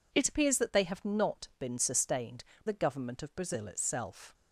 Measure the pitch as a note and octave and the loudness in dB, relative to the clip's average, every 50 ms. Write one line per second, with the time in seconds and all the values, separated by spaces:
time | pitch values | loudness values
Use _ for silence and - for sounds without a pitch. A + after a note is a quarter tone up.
0 | _ _ _ D4 C4 - - D4+ D4 C#4+ C4 - B3 - - G3+ F#3+ E3 G3 - | _ _ _ 2 2 2 2 2 4 4 4 2 0 4 4 2 2 2 -4 -6
1 | - G#3 G#3 G#3+ G#3 E3 - _ - - _ _ C3+ B2 B2 B2 - - B2+ - | -4 -2 2 2 2 2 0 _ -14 -18 _ _ -6 -4 -2 0 0 2 2 0
2 | - - D3+ B2+ A#2+ A2 A#2+ A#2+ - - - - _ A3 G#3 - E3+ D3 - C#3 | 2 2 0 -2 -2 -6 -10 -14 -16 -18 -20 -6 _ -4 0 2 0 0 2 0
3 | B2+ A#2+ B2 - D#3 C#3+ _ - F#3 - F3 A2+ G#2 G#2 - - - - - B2+ | -4 -4 -4 -6 -8 -8 _ -6 -4 -4 -4 -4 -6 -6 -6 -4 -2 -2 -2 -2
4 | A2 F2 - - - - - _ _ _ | -4 -6 -10 -14 -20 -20 -20 _ _ _